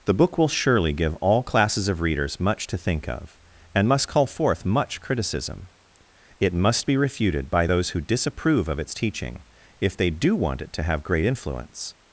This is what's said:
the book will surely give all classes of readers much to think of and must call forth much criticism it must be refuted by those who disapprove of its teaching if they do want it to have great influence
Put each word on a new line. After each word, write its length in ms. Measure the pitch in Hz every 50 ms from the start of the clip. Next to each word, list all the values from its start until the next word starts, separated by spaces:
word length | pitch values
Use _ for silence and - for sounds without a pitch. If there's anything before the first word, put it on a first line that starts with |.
| _
the 80 | - 95
book 240 | 98 165 175 -
will 100 | - 160
surely 460 | 147 - - - 139 123 110 85 80 73
give 220 | 76 82 78 78
all 280 | - - 95 107 120 123
classes 440 | - - 117 104 107 - 107 95
of 140 | 101 92 82
readers 380 | 82 82 78 69 71 71 - -
much 280 | 90 98 110 - -
to 100 | - -
think 300 | 90 - 92 85 76 -
of 300 | - 60 - - - - - - - - - - - -
and 120 | 98 101
must 200 | 117 135 139 -
call 180 | - - 151 139
forth 400 | - - - 160 123 85 - -
much 340 | 92 104 139 131 - - -
criticism 680 | - - 135 120 104 - - 71 - - - 50 90 - _ _ _ _ _ _ _ _ _ _ _ _ - _
it 140 | 98 92 87
must 340 | 87 92 107 117 - -
be 100 | - 139
refuted 520 | 135 143 135 - - 110 98 78 73 67 67
by 180 | - 87 85
those 260 | 85 92 90 90 -
who 100 | - 90
disapprove 680 | 76 - 113 127 - - - - - 160 156 117 82 80
of 100 | 73 71
its 160 | 76 - -
teaching 480 | - 120 107 - - - 60 60 - - _ _ - - - _ _
if 160 | 92 98 -
they 140 | - 98 87
do 260 | 80 82 135 175 226
want 260 | 185 104 76 65 67
it 100 | 65 - -
to 100 | - 80
have 180 | 87 80 73
great 220 | - - 90 80 82
influence 720 | 113 135 - - 82 67 60 60 - - - - - - _ _ _